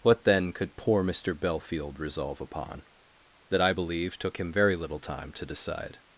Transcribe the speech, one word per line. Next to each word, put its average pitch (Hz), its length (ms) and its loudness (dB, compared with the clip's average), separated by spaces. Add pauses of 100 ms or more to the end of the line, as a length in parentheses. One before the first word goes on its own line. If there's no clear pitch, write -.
What, 117 220 6
then, 95 280 4
could - 260 -6
poor 104 260 2
Mister 90 320 0
Belfield 76 640 -4
resolve 71 420 -6
upon?" - 400 -10 (680)
"That, 95 120 4
I 92 100 6
believe, 87 480 -2
took - 220 -6
him 87 140 -4
very 101 240 4
little 76 240 -6
time 71 320 -8
to - 120 -10
decide. - 540 -6 (180)